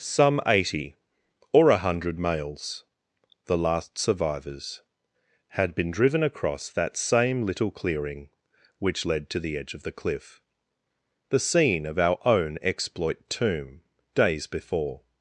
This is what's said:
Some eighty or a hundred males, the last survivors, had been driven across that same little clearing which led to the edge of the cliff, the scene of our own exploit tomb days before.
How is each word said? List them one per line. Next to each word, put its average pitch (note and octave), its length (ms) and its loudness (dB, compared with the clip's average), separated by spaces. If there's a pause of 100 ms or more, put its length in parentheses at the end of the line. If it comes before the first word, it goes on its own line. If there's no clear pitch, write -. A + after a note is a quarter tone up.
Some C#3+ 440 2
eighty F2 480 0 (580)
or D#3 160 8
a A2 80 6
hundred F2 420 -2
males, D#2 680 -4 (580)
the F2 140 0
last E2 400 -2
survivors, D2+ 800 -4 (680)
had F#2 260 -2
been E2+ 160 -2
driven C3+ 340 2
across D#2 460 -4
that - 280 -4
same B2 500 0
little G2 260 -2
clearing D2 580 -4 (480)
which F#2 300 -2
led D#2 240 -2
to F2+ 80 -4
the D#2+ 180 -4
edge C#2 160 -10
of D#2 120 -16
the D#2+ 80 -6
cliff, - 500 -6 (880)
the C3+ 80 2
scene G#2 480 2
of D#2 100 -4
our F2 300 4
own E2 340 2
exploit - 720 -4
tomb D#2 500 -4 (320)
days F2 340 2
before. D2+ 540 -6 (200)